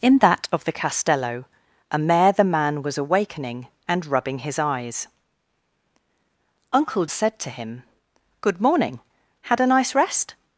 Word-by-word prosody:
In 255 +3 +7
that - - +4
of - - -1
the - - -2
Castello 125 -5 -1 0.5
a 150 - 0
Mare 170 +5 +5
the 205 +1 +4
man 150 -5 0
was 145 0 -5
awakening 140 - -2 0.2
and 175 0 -1
rubbing 135 -1 -2
his 145 +2 -7
eyes. 130 -6 -3 1.7
Uncle 255 - +2
Said 220 +6 -2
to - - -6
him: 120 -1 -11 0.6
"Good 200 -3 0
morning. 265 +10 +2 0.4
Had 240 +1 +1
a 255 - +4
nice 260 0 +3
rest?" 295 +7 +1
155 Hz, 140 wpm, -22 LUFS, 135-215 Hz, 1.7 s, In